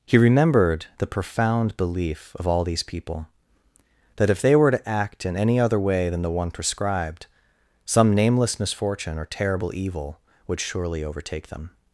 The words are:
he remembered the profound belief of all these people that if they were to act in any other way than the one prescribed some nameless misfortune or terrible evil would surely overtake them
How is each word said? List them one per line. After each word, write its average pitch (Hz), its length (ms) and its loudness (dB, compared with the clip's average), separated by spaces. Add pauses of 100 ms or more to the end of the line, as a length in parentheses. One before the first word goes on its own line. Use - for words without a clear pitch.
he - 120 4
remembered 117 680 4 (100)
the - 100 -4
profound 113 680 -2
belief 87 600 -4
of 90 100 -4
all 87 160 2
these 85 200 -4
people 80 440 -10 (880)
that 104 140 4
if 98 120 2
they 131 120 6
were 151 160 6
to 123 180 -2
act 107 360 -4
in 90 120 -2
any 113 220 2
other 113 220 2
way 95 300 0
than 87 120 -2
the 85 80 -2
one 85 200 -2
prescribed 87 760 -6 (600)
some 113 280 4
nameless 117 460 2
misfortune 101 580 -6
or 78 80 -6
terrible 95 480 -4
evil 87 460 -8 (260)
would 90 140 -6
surely 85 440 -6
overtake 76 440 -10
them 80 220 -12 (240)